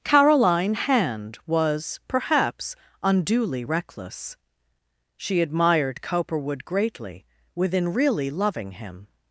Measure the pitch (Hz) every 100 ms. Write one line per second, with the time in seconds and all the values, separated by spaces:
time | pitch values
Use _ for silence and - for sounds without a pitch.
0 | - 285 285 302 202 170 190 214 - 254
1 | 156 110 104 - - 160 160 151 - -
2 | - 262 - 302 127 - - - _ _
3 | 190 190 160 240 214 131 120 160 - -
4 | 95 - - - _ _ _ _ _ _
5 | _ _ - 185 160 160 170 165 135 127
6 | - 175 160 156 139 139 - 190 220 -
7 | 104 87 _ _ _ - 185 180 175 190
8 | 285 185 139 156 208 185 98 90 104 90
9 | 101 _ _